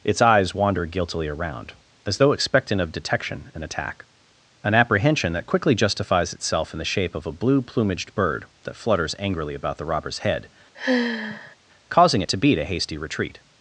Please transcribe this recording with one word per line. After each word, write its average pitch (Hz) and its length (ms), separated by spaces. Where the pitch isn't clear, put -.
Its - 180
eyes 107 340
wander 95 320
guiltily 85 400
around, 73 460
as 101 100
though 139 160
expectant - 480
of 85 100
detection - 600
and 78 100
attack - 420
an 107 120
apprehension 113 580
that 85 140
quickly 180 260
justifies 98 600
itself - 380
in 78 60
the 78 80
shape 90 300
of 85 100
a 82 60
blue 127 320
plumaged 104 500
bird 80 320
that - 140
flutters 85 420
angrily 82 380
about 71 240
the 76 80
robber's 76 320
head, 71 320
causing 165 320
it 85 80
to - 100
beat 95 220
a 73 60
hasty 82 300
retreat. 78 440